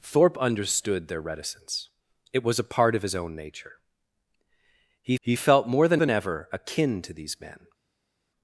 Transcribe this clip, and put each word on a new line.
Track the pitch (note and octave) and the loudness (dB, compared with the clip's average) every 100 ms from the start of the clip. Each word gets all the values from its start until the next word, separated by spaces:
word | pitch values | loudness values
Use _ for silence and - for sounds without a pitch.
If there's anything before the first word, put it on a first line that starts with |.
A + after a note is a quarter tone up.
Thorpe | - D3 F3 C3 | 2 4 4 4
understood | B2+ A2 G2 - G#2+ F#2+ D#2+ | 0 0 -2 -2 0 -4 -4
their | E2 | -8
reticence. | D#2+ D#2 - - - - - _ _ _ _ | -6 -8 -10 -14 -10 -10 -10 _ _ _ _
It | C3 | -2
was | A#2 A#2+ | 0 0
a | |
part | A#2 - A#2 | -2 2 4
of | A2+ | 4
his | G2 | -2
own | F#2 E2+ | -4 -6
nature. | D#2 D2+ - - - _ _ _ _ _ _ _ _ _ _ _ _ | -8 -12 -14 -20 -20 _ _ _ _ _ _ _ _ _ _ _ _
He | - B2+ | -4 -2
he | - | 0
felt | A#2+ - C#3 A#2+ | 0 6 4 4
more | C3 E3 | 2 4
than | E3 | 4
than | D3+ | 2
ever | G#2+ F#2+ D#2+ - | 0 -2 -6 -8
akin | F#2+ - - D3 G2+ | -12 -6 -2 0 -2
to | - | -8
these | D#2+ D2+ - | -14 -12 -12
men. | D2+ - - _ _ _ _ _ _ _ | -14 -20 -20 _ _ _ _ _ _ _